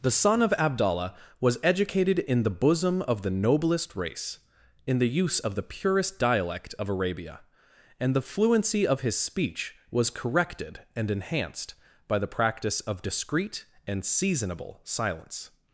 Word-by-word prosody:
The 130 Hz, -, +2 dB
son 210 Hz, -, +6 dB
of 225 Hz, -3 st, +4 dB
Abdallah 115 Hz, -, 0 dB, 0.2 s
was 125 Hz, -1 st, +2 dB
educated 190 Hz, +2 st, +3 dB
in 125 Hz, -6 st, +1 dB
the 110 Hz, -, +1 dB
bosom 170 Hz, -, +2 dB
of 120 Hz, -5 st, -1 dB
the 100 Hz, -, -2 dB
noblest 150 Hz, -, +1 dB
race, 90 Hz, -4 st, -5 dB, 0.5 s
in 130 Hz, -1 st, +2 dB
the 125 Hz, -1 st, +3 dB
use 170 Hz, +4 st, +3 dB
of 110 Hz, -, -4 dB
the 100 Hz, 0 st, -4 dB
purest 195 Hz, 0 st, 0 dB
dialect 95 Hz, -8 st, 0 dB
of 105 Hz, -1 st, -4 dB
Arabia; 90 Hz, -5 st, -4 dB, 0.6 s
and 130 Hz, +2 st, +1 dB
the 135 Hz, -1 st, 0 dB
fluency 215 Hz, -1 st, +3 dB
of 135 Hz, 0 st, +1 dB
his 115 Hz, -6 st, 0 dB
speech -, -, -1 dB, 0.2 s
was 120 Hz, 0 st, +3 dB
corrected 170 Hz, +9 st, -3 dB
and 110 Hz, -2 st, -2 dB
enhanced 100 Hz, -3 st, -4 dB, 0.3 s
by 105 Hz, -, +1 dB
the 100 Hz, 0 st, -4 dB
practice 110 Hz, -2 st, 0 dB
of 105 Hz, -4 st, -6 dB
discreet 150 Hz, -, -2 dB, 0.2 s
and 100 Hz, -1 st, -4 dB
seasonable 115 Hz, -, 0 dB
silence. -, -, -4 dB
125 Hz, 155 wpm, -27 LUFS, -, 0.6 s, son